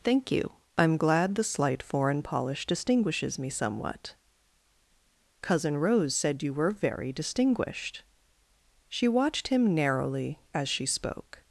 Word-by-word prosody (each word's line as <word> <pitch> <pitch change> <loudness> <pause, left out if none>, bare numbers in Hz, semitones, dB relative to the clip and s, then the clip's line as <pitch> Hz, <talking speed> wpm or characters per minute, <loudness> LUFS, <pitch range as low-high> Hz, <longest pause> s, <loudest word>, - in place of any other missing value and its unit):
"Thank 255 +2 +2
you, - - 0 0.3
I'm 160 -1 +6
glad 165 +5 +3
the 225 - +1
slight 145 -10 0
foreign 140 +1 0
polish 135 +1 -3
distinguishes 180 0 +1
me 135 -2 -6
somewhat" 105 -5 -5 1.3
"Cousin 155 -3 +1
Rose 165 - +3
said 145 -3 +1
you 145 -3 -3
were 160 +5 +2
very 200 -9 -3
distinguished." 250 - -1 0.9
She 245 - +1
watched 255 +6 +2
him 245 -8 +4
narrowly 135 -1 0 0.2
as 145 -3 -1
she 130 -1 -1
spoke. 140 - -3
155 Hz, 130 wpm, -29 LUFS, 140-215 Hz, 1.3 s, I'm